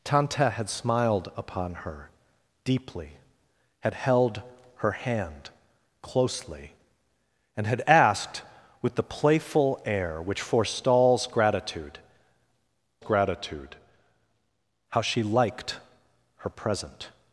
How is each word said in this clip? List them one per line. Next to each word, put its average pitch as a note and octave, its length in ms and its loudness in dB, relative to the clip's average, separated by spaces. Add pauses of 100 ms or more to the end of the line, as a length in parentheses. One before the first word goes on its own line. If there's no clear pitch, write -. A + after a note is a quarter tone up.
Tante C#3+ 460 2
had G#2 200 -4
smiled A#2 680 0
upon F2+ 360 -6
her, D2+ 360 -12 (560)
deeply, F2+ 520 -4 (640)
had A2+ 120 -2
held B2 480 2 (360)
her G#2+ 140 0
hand, F#2 580 -6 (520)
closely, D#2+ 720 -4 (840)
and G#2 100 -4
had A#2 200 -2
asked, C#3 560 4 (400)
with B2 140 0
the - 60 0
playful D3 840 0
air F2 380 -2
which F#2+ 180 -4
forestalls B2 840 2
gratitude G2 720 0 (1000)
gratitude, F#2 760 -2 (1160)
how A#2 120 0
she - 200 -2
liked G#2+ 580 -2 (580)
her - 120 -8
present. - 600 -6 (240)